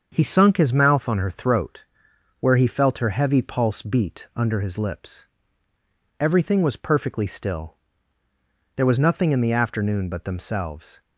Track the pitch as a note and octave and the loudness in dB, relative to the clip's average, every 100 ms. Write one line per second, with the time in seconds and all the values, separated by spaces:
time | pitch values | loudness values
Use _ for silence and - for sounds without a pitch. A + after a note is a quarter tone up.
0 | _ - D3 - G3+ F#3+ C#3+ C3 C#3+ C#3+ | _ -2 2 4 4 4 2 4 4 2
1 | - G#2 F#2+ - B2+ A#2 - - _ _ | 0 -2 -2 -2 0 0 -2 -12 _ _
2 | _ _ _ _ C3 B2+ B2 - C#3 - | _ _ _ _ 2 4 2 2 0 0
3 | A#2 G2 C#3 C3+ - - A#2 - A2 B2 | -4 0 0 0 0 -2 -2 -4 -2 -2
4 | F#2+ - - - A#2 G#2+ G2+ F2+ G#2 - | -2 -8 -14 -4 -2 -2 -4 -4 -4 -6
5 | - - _ _ _ _ _ _ _ _ | -14 -18 _ _ _ _ _ _ _ _
6 | _ _ D#3 F3+ - G3+ D#3+ - - D3+ | _ _ 0 0 2 0 0 -2 -2 0
7 | C3 - G#2 - G#2 E2 D#2+ _ _ _ | 0 -4 -6 -4 -6 -6 -8 _ _ _
8 | _ _ _ _ _ _ _ - B2+ A#2+ | _ _ _ _ _ _ _ 0 2 4
9 | D#3 - E3+ C3+ A#2 A#2 A#2 - G#2 G#2 | 2 2 0 2 2 0 0 0 -2 -2
10 | F#2 F2 - F#2 - G#2 E2+ D2+ - - | -4 -6 -6 -8 -4 -6 -6 -10 -18 -20
11 | _ | _